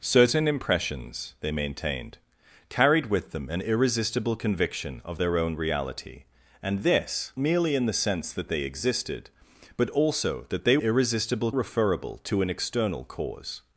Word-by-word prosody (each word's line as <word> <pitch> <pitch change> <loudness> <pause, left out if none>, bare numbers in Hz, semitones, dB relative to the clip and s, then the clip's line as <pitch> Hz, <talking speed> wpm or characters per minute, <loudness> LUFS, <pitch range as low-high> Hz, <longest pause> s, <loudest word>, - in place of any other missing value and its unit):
Certain 130 +5 +6
impressions, 95 - -1
they 75 - -2
maintained, 75 -2 -4 0.5
carried 140 -2 +5
with - - 0
them 75 -4 -7
an 85 +3 -3
irresistible 115 +1 +1
conviction 100 - -2
of 85 -1 -8
their 85 -1 +1
own 80 -1 0
reality, 75 -5 -4 0.4
and 100 0 -2
this, - - +1
merely 160 0 +2
in 125 - +1
the 110 - 0
sense - - 0
that - - -6
they 70 - -1
existed; 120 - -2 0.5
but 120 - +2
also 150 +1 +1
that - - -4
they 125 +3 +7
irresistible 115 -2 +1
referable 115 -8 -1
to 100 - 0
an 95 - 0
external 105 +1 -2
cause. - - -7
110 Hz, 145 wpm, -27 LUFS, 85-125 Hz, 0.5 s, they